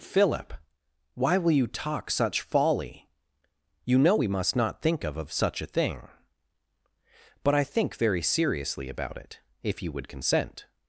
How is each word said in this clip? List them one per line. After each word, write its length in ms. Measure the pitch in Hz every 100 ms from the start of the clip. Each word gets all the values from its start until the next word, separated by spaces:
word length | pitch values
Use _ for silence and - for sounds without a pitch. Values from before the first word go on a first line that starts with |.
"Philip! 540 | - 190 190 85 - - _ _ _ _ _
why 240 | - 131 185
will 140 | 170
you 160 | 147 120
talk 420 | - 151 143 -
such 320 | - 110 -
folly? 640 | - 143 151 113 65 - _ _ _ _ _ _ _ _
You 140 | - 127
know 160 | 151
we 160 | 214 110
must 260 | 98 90 123
not 260 | 110 -
think 220 | 156 170
of 140 | 78 73
of 120 | 76
such 320 | - 95 -
a 80 | 78
thing." 380 | 165 135 67 - - _ _ _ _ _ _ _ _ _ _ - _
"But 100 | 143
I 120 | 143 139
think 320 | 226 170 -
very 240 | 113 90
seriously 680 | - - 160 78 69 - 65
about 300 | 64 67 -
it 240 | - - _ _
if 200 | 110 -
you 80 | 85
would 160 | 69 65
consent." 600 | 67 - 160 78 - - _